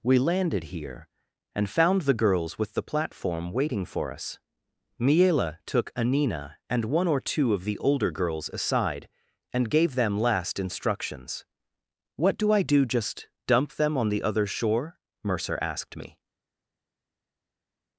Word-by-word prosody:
We 130 +2 +5
landed 170 - +1
here, 75 - -9 0.5
and 105 -1 -1
found 175 - +4
the 135 -2 +3
girls 95 -7 +1
with 105 -1 -3
the - - 0
platform 85 - -3
waiting 125 -5 -1
for - - -4
us. - - -8 0.6
Miela 140 - +4
took - - 0
Anina 120 - 0
and 120 -2 0
one 165 +10 +1
or 145 -5 +2
two 130 -7 +1
of 95 -2 -2
the 105 -1 -2
older 140 0 +2
girls 80 -4 -3
aside, - - -1 0.5
and 125 -2 +1
gave 155 +1 +3
them 110 -5 +1
last 110 -6 +1
instructions. 90 -8 -4 0.7
"What 185 +5 +2
do 215 0 +2
I 210 -2 +5
do 145 -4 +4
just 115 -6 -2 0.2
dump 130 +3 +3
them 150 +1 +1
on 120 -5 +1
the 105 0 -1
other 105 0 +1
shore?" 120 - -1 0.2
Mercer 95 -4 -2
asked - - -4
me. - - -13
120 Hz, 145 wpm, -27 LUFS, 100-150 Hz, 0.7 s, We